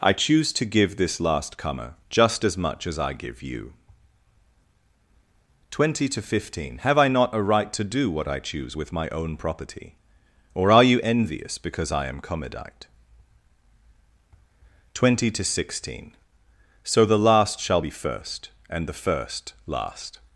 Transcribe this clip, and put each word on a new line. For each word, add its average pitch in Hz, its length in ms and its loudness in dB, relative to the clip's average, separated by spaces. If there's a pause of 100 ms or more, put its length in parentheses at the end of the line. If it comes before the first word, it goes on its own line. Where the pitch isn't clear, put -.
I 98 100 4
choose 151 400 2
to - 120 -2
give 101 320 4
this 90 240 0
last 78 380 0
comer 64 340 -8 (160)
just 113 340 4
as 95 140 0
much 87 300 -4
as 80 100 -6
I 69 160 -4
give 62 300 -12
you. 60 300 -10 (2000)
Twenty 147 400 0
to 113 140 -6
fifteen 71 560 -6
Have 143 180 0
I 143 100 6
not 127 280 2
a 110 60 0
right 104 320 2
to 113 100 -4
do 113 260 -2
what 76 180 -4
I 69 120 -4
choose 67 360 -8
with 76 200 -6
my 80 160 -2
own 80 260 -6
property? - 600 -8 (580)
Or 95 180 4
are 117 120 10
you 123 200 4
envious 113 540 -2
because 82 340 -6
I 69 160 -2
am 67 140 -10
comedite?' - 640 -10 (2000)
Twenty 120 380 2
to 98 120 -6
sixteen - 680 -6 (680)
"So - 220 4
the 107 160 6
last 107 400 4
shall 87 220 2
be 80 100 -2
first, - 640 -10 (180)
and 82 160 -6
the - 160 -10
first - 520 -4 (120)
last." 57 540 -8 (160)